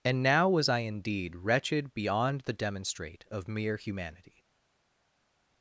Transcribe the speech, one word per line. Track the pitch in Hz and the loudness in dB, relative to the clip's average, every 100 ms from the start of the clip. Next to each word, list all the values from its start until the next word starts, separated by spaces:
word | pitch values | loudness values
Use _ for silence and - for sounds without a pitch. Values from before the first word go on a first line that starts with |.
And | 127 127 | 0 2
now | 131 147 190 | 4 4 4
was | 175 135 | 4 4
I | 120 | 2
indeed | 113 107 101 101 87 | 0 -4 -2 -2 -2
wretched | 87 95 127 - 151 143 | -4 2 2 2 -2 -2
beyond | - 101 104 127 139 | -2 0 2 2 0
the | - | -4
demonstrate | 113 104 98 95 - 80 85 - | -2 -2 -4 -6 -6 -10 -12 -8
of | 107 90 | -8 -6
mere | 107 107 107 | -4 -2 -2
Humanity. | - 98 85 80 - _ _ _ _ _ _ _ _ _ _ _ _ _ | -4 -6 -8 -12 -20 _ _ _ _ _ _ _ _ _ _ _ _ _